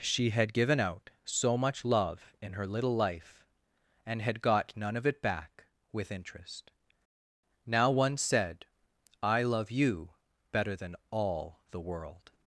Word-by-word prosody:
She 120 -2 +3
had 110 -1 +2
given 125 +5 +4
out 90 -7 -2
so 120 -1 +2
much 135 -1 -1
love 110 -8 0
in 100 -2 -10
her 100 0 -5
little 120 +4 0
life, 90 -7 -2 0.6
and 115 -1 -4
had 115 -1 -1
got 110 -2 +2
none 105 +1 -4
of 120 - -4
it 145 0 +2
back 80 -6 -4 0.3
with 105 -1 -6
interest. 90 -3 -12 1.0
Now 115 +3 +5
one 135 +1 +3
said, 90 -10 +1 0.6
"I 110 +3 +4
love 115 -2 0
you 120 - +1 0.4
better 105 -2 0
than 90 -1 -10 0.2
all 105 -3 -3
the 90 - -7
world." 85 0 -10
110 Hz, 150 wpm, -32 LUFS, 95-120 Hz, 1.0 s, Now